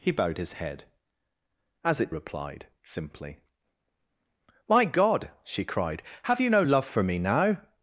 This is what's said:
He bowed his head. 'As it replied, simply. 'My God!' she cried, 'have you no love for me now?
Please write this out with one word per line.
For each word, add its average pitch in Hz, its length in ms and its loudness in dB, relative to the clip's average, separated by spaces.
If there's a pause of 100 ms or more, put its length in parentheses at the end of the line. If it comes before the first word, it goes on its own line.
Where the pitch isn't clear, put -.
He - 80 -2
bowed 90 300 -2
his 87 140 -4
head. 73 320 -10 (960)
'As 160 180 2
it - 100 -2
replied, 73 560 -10 (160)
simply. 73 560 -8 (1300)
'My 233 160 6
God!' 185 460 2 (120)
she - 220 -6
cried, 82 380 -4 (220)
'have 247 160 0
you 254 100 2
no 214 120 6
love 139 240 4
for 104 200 0
me 90 120 0
now? 139 460 2 (200)